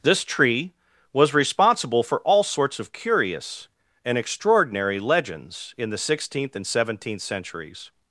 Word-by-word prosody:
This 190 - +4
tree 135 +8 +1 0.4
was 145 +2 +4
responsible 140 - +3
for - - -3
all 205 +1 +5
sorts 145 -9 -2
of - - -11
curious - - -2 0.4
and 120 0 -1
extraordinary 115 - +1
legends - - -3
in 115 -3 -5
the 105 - -5
sixteenth 145 -2 -3
and 100 -1 -8
seventeenth 110 -3 -3
centuries. 90 -5 -9
125 Hz, 135 wpm, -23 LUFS, 105-155 Hz, 0.4 s, all